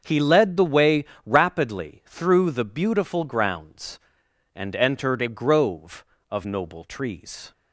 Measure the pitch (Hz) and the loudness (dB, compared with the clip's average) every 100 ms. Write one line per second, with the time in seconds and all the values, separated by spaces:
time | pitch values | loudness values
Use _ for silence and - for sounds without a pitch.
0 | - 151 147 180 220 180 175 143 151 151 | -2 0 4 4 4 2 2 4 4 2
1 | - - - 139 175 - 127 98 78 - | -2 -18 2 4 4 0 -4 -4 -10 -14
2 | _ - 170 180 180 123 110 117 208 208 | _ -6 2 2 2 -2 -4 -2 -2 -2
3 | 175 175 151 117 101 85 78 _ - - | -2 -4 -4 -2 0 -2 -10 _ -20 -20
4 | _ _ _ _ _ - 98 92 127 139 | _ _ _ _ _ -10 -8 0 -2 0
5 | 135 123 120 110 120 156 123 80 87 - | -4 -2 -4 -4 0 2 2 -4 -14 -20
6 | _ _ _ 104 101 98 85 82 - - | _ _ _ -8 -4 -6 -6 -14 -16 -8
7 | 131 85 - - - _ _ | -8 -8 -16 -18 -20 _ _